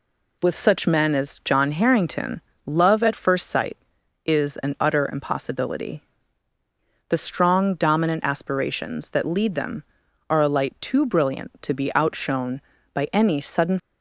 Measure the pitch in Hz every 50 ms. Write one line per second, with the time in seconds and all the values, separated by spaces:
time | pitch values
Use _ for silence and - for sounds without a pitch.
0 | _ _ _ _ _ _ _ _ - 180 170 - - 214 190 - - 175 165 156
1 | 151 156 151 139 139 - - - _ - 139 135 139 143 147 160 214 254 262 220
2 | 175 156 - - - 57 - - _ _ _ _ _ - 147 165 175 190 214 214
3 | 226 233 - - - 185 185 175 - - - 135 110 - - _ _ _ _ _
4 | _ _ _ _ _ - 160 151 147 143 - - - 143 139 _ - 151 151 147
5 | 139 - - - - - - - - - 131 131 127 - - - - - - 151
6 | _ _ _ _ _ _ _ _ _ _ _ _ _ _ _ _ _ _ _ _
7 | _ _ 170 160 - - - - 180 175 180 190 196 196 185 - 170 156 156 160
8 | 165 160 160 160 - 143 143 - - - 139 135 131 135 139 - - - 160 156
9 | 151 - - 139 - 156 170 196 214 226 175 143 - - - 151 - _ _ _
10 | _ _ _ _ _ _ 160 156 151 147 143 143 139 135 _ _ - - - 269
11 | 302 240 208 170 143 135 131 - - - _ - - - 139 127 139 131 - 147
12 | 156 156 - - - - 135 131 127 127 127 139 _ _ _ _ _ _ _ 143
13 | 143 - - 202 220 208 156 143 - - - - 170 170 190 180 _ _ _ _